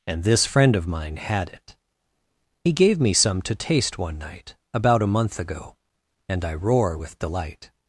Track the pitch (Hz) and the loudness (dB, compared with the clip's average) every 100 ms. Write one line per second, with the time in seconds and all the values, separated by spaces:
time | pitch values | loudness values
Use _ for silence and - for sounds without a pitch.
0 | - 82 92 113 - 139 135 104 82 82 | -4 -2 2 4 4 6 6 4 -2 -6
1 | 78 78 - 104 - - - - _ _ | -8 -10 -4 -4 -4 -12 -20 -20 _ _
2 | _ _ _ _ _ _ 175 156 190 185 | _ _ _ _ _ _ -4 4 4 4
3 | 120 92 110 92 - 110 - 156 - - | 2 4 2 0 -4 -8 -2 0 0 -6
4 | 85 78 73 - - - _ 117 120 117 | -8 -8 -12 -16 -20 -20 _ 0 4 4
5 | 104 107 113 - 90 92 - _ _ _ | 4 0 0 -4 -8 -10 -12 _ _ _
6 | _ _ - 92 82 80 101 123 98 78 | _ _ -6 -4 -4 -4 0 2 2 -4
7 | 78 - 80 90 80 - - _ | -10 -8 -6 -6 -8 -12 -20 _